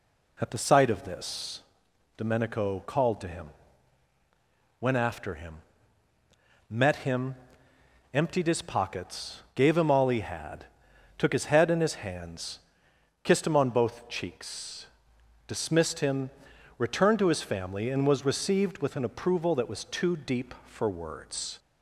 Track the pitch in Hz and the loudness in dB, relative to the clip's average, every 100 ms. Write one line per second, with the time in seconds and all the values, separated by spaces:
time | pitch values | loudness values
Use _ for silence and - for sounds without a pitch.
0 | _ _ _ - - 117 - 143 131 98 | _ _ _ -10 -8 -6 6 6 6 0
1 | - 73 - - - - _ _ _ _ | -4 -10 -8 -10 -10 -12 _ _ _ _
2 | _ - 110 113 113 113 101 95 - 147 | _ -8 -2 0 0 0 -2 -2 -4 2
3 | 123 107 90 82 73 - _ _ _ _ | 2 0 -6 -10 -14 -18 _ _ _ _
4 | _ _ _ _ _ _ _ _ 123 131 | _ _ _ _ _ _ _ _ 0 0
5 | 120 - 101 78 82 78 _ _ _ _ | 0 -4 -10 -10 -12 -16 _ _ _ _
6 | _ _ _ _ _ _ _ 110 135 151 | _ _ _ _ _ _ _ 2 2 4
7 | 139 127 131 135 - - _ _ _ _ | -2 -2 -2 -8 -18 -20 _ _ _ _
8 | _ 139 165 185 165 160 - 113 92 92 | _ -2 0 0 0 -2 -2 -2 -2 -6
9 | 90 - - - - - 139 165 156 135 | -10 -12 -14 -16 -10 4 4 6 4 4
10 | 131 120 82 85 76 73 - _ _ _ | 4 0 -2 -10 -10 -14 -18 _ _ _
11 | - - 156 127 - 147 165 170 160 - | -20 -2 0 0 4 4 6 4 0 -2
12 | 104 90 85 82 - - _ _ _ _ | -8 -8 -12 -12 -12 -12 _ _ _ _
13 | _ _ - 175 175 147 131 117 117 - | _ _ 2 2 4 2 4 2 2 -2
14 | - - 90 - - - - - - _ | -12 -10 -10 -12 -14 -14 -14 -14 -18 _
15 | _ _ _ _ - 107 - 160 160 - | _ _ _ _ -10 -8 2 4 2 0
16 | 139 135 131 - - - - - 117 - | -2 -2 -4 -12 -20 -20 -20 -4 -4 4
17 | 196 220 190 151 - 104 92 98 117 135 | 4 6 2 2 -2 -6 -4 -4 -2 2
18 | 139 135 139 - - 196 196 - 135 147 | 2 2 2 -2 0 2 0 -2 -4 -2
19 | 120 - 180 180 170 143 110 104 - - | -6 -2 0 0 0 0 -2 -6 -8 -2
20 | 175 170 135 123 - - - - 113 87 | 0 -2 -2 -4 -4 -14 -20 -2 -2 -2
21 | 80 73 - - - - _ _ | -10 -12 -12 -10 -10 -12 _ _